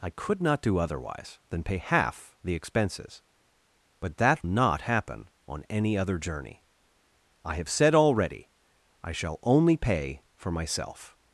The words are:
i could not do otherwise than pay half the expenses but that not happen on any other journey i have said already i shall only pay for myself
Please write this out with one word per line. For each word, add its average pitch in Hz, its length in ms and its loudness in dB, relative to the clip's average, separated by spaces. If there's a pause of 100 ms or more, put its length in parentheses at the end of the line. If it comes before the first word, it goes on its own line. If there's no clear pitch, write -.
i 90 80 -6
could 196 320 -4
not 151 220 0
do 98 160 2
otherwise 67 600 -6 (100)
than 85 140 -4
pay 98 140 -2
half - 680 -2
the 90 120 -2
expenses - 680 -4 (800)
but 87 180 -6
that 131 240 4
not 95 400 2
happen 101 480 -4 (180)
on 73 220 -10
any 107 280 0
other 95 200 -2
journey 73 480 -8 (800)
i 80 100 -4
have 85 140 -6
said 151 260 4
already 127 540 2 (520)
i 85 120 -8
shall 80 280 -6
only 156 360 6
pay 73 460 -2 (120)
for - 160 -6
myself - 680 -6 (160)